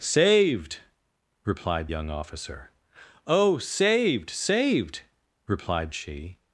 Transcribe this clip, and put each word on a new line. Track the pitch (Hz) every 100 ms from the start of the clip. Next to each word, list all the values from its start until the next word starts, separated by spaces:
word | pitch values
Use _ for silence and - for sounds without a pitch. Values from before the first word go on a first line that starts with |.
"Saved!" | - 151 190 214 190 110 76 - _ _ _ _ _ _
replied | - 92 92 82 80
young | 80 78
officer. | 76 76 76 - - - _ _ - - _
"Oh, | - 175 202 151
saved, | - - 196 226 226 120 82
saved!" | - - 208 277 175 82 - _ _ _ _ -
replied | 98 - 85 80
she. | - - 73 85 - _